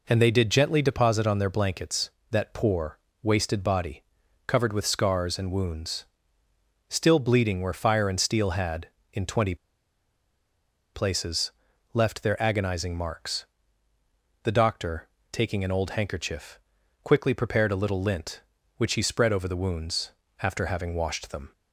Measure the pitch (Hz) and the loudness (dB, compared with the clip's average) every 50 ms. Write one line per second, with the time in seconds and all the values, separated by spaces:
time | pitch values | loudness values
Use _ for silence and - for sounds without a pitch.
0 | _ - 120 113 117 120 110 120 117 101 - 135 143 156 165 151 139 135 - - | _ 2 4 6 6 6 6 4 4 4 4 4 4 4 2 2 2 2 2 4
1 | 123 117 107 107 107 110 104 101 101 98 92 107 101 98 92 - 87 - - - | 2 2 4 2 0 0 2 2 0 0 0 0 0 0 -2 -4 -8 -6 -6 -6
2 | - - _ _ _ _ 117 107 98 _ _ - - 110 95 85 78 76 - _ | -6 -6 _ _ _ _ -2 -2 -2 _ _ 0 0 2 2 0 -4 -6 -10 _
3 | _ _ _ _ - 107 107 107 - - 120 101 92 104 95 92 87 78 71 - | _ _ _ _ 0 2 2 2 2 0 -4 -2 0 0 0 0 -2 -6 -12 -14
4 | _ _ _ _ _ _ _ _ _ - - 123 120 113 104 104 - - - - | _ _ _ _ _ _ _ _ _ 0 0 2 2 2 0 -2 -2 -2 -2 0
5 | 113 98 95 90 87 90 87 - 95 92 92 98 95 87 82 78 80 - - - | 2 2 2 0 -2 -4 -4 -4 -4 -4 -2 -2 -2 -4 -6 -8 -8 -10 -10 -10
6 | - _ _ _ _ _ _ _ _ _ _ _ _ _ _ _ _ _ - - | -12 _ _ _ _ _ _ _ _ _ _ _ _ _ _ _ _ _ -8 2
7 | - 165 160 151 123 123 120 123 117 107 98 90 92 92 87 - - 113 110 107 | 6 6 6 6 4 4 4 4 4 2 0 -2 -2 -4 -6 0 2 2 2 4
8 | 104 98 95 95 - - - 110 104 95 85 101 92 85 80 85 - - _ _ | 2 0 0 0 0 0 2 2 2 0 0 -2 -2 -2 -4 -6 -8 -14 _ _
9 | _ _ _ 107 92 - - 120 107 95 90 - _ _ _ _ _ _ _ _ | _ _ _ -6 -6 -2 0 0 0 0 -2 -6 _ _ _ _ _ _ _ _
10 | _ _ _ _ _ _ _ _ _ _ _ _ _ _ _ _ _ _ _ - | _ _ _ _ _ _ _ _ _ _ _ _ _ _ _ _ _ _ _ -2
11 | 110 98 90 - - 85 82 - - - _ _ _ _ _ _ _ _ - 117 | -2 -2 0 -2 -4 -4 -4 -4 -6 -6 _ _ _ _ _ _ _ _ 0 2
12 | 113 107 - - - 110 101 - 113 110 104 104 95 92 90 87 90 90 85 85 | 2 2 0 -2 0 0 0 2 0 0 2 0 0 -2 -2 -4 -4 -6 -4 -4
13 | 85 82 80 - _ - - - - _ _ _ _ _ _ _ _ _ _ _ | -6 -6 -8 -10 _ -8 -8 -8 -8 _ _ _ _ _ _ _ _ _ _ _
14 | _ _ _ _ _ _ _ _ _ 117 104 117 113 113 - _ - 85 82 82 | _ _ _ _ _ _ _ _ _ 0 2 4 2 2 2 _ -8 -8 -6 -8
15 | - _ _ _ _ _ - - 117 - - 101 95 92 92 95 98 - - 113 | -10 _ _ _ _ _ -2 -2 -2 -2 0 -4 -2 0 0 -2 -2 -2 -2 -4
16 | 104 - - 87 - - 80 76 - - - _ _ _ _ _ _ _ _ _ | -4 -4 -4 -8 -6 -8 -8 -10 -12 -18 -20 _ _ _ _ _ _ _ _ _
17 | _ - 147 135 - 139 120 - 123 - - 113 107 104 101 95 104 98 98 92 | _ 2 2 2 4 -2 -2 -2 -4 0 2 0 2 2 0 -2 -2 -2 -2 -2
18 | 95 104 98 82 - - - - _ _ _ _ _ _ _ _ 120 107 - 117 | 0 -2 -2 -2 -6 -12 -14 -16 _ _ _ _ _ _ _ _ -2 0 0 -2
19 | 101 - - - 120 113 104 95 90 90 90 87 92 95 87 80 80 85 - - | -2 -2 2 2 2 2 2 0 -2 -4 -4 -2 -2 -2 -2 -4 -6 -6 -6 -6
20 | - - _ _ _ _ _ - - 95 - - 98 85 98 87 90 87 85 82 | -6 -8 _ _ _ _ _ -4 -4 -4 -2 -2 -4 -4 -2 -4 -4 -4 -4 -4
21 | 82 80 - - - - - 76 69 - _ _ _ _ | -4 -4 -4 -8 -10 -10 -12 -12 -12 -14 _ _ _ _